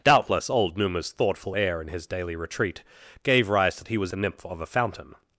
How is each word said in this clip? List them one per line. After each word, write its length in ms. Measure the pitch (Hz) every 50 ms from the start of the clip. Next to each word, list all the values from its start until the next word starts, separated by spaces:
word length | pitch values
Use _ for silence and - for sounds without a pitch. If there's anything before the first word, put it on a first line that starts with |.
| _
Doubtless 460 | 143 147 123 - - 98 82 - -
old 300 | 131 120 104 87 82 98
Numa's 320 | 101 95 87 87 78 -
thoughtful 440 | - - 123 101 95 - - 101 95
air 280 | 101 101 92 87 82
in 60 | 80
his 180 | 78 85 87 80
daily 280 | _ 95 92 87 87 85
retreat, 500 | 82 82 - - - 113 92 - - - _ - - - - - -
gave 280 | _ 139 127 127 113 98
rise 260 | 104 101 95 90 -
to 80 | - -
he 100 | - 113
was 160 | 107 95 90
the 80 | 92
nymph 300 | 95 101 95 - - -
of 160 | 90 90 80
a 40 | 82
fountain. 480 | - - 123 120 104 - - 69 65 - _ _ _ _